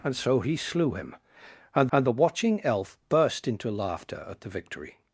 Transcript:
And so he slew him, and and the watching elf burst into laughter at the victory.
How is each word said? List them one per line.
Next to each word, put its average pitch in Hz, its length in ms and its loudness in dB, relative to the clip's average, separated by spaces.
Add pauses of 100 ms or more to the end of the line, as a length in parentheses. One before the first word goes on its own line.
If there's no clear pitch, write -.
And 135 120 -2
so 127 240 2
he 143 160 0
slew 160 360 -2
him, 65 240 -10 (600)
and 139 160 4
and 139 140 4
the 131 60 4
watching 170 540 2
elf 104 320 0 (120)
burst 151 380 2
into 113 240 -4
laughter 98 560 -6
at 95 140 -14
the 110 80 -12
victory. 82 500 -12 (140)